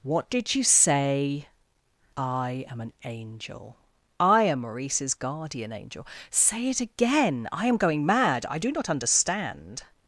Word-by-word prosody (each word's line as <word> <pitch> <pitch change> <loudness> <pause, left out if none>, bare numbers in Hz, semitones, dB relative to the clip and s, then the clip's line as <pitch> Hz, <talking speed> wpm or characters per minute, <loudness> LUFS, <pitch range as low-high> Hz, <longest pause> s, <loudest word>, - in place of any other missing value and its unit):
"What 155 +5 -4
did 250 0 -2
you 270 - -1
say?" 140 - +4 0.7
"I 130 -1 -5
am 120 -3 -12
an 115 0 -13
angel. 110 -2 -14 0.4
I 205 +5 +5
am 150 -11 -1
Maurice's 130 +3 -3
guardian 130 -3 -7
angel." 105 - -15 0.2
"Say 235 +4 +3
it 260 -1 -2
again. 240 - 0
I 230 - -4
am 245 -2 +2
going 160 -8 0
mad. 255 +11 +1
I - - -6
do 245 - -3
not 295 - -6
understand...." 130 -7 -1
145 Hz, 145 wpm, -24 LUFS, -, 0.7 s, I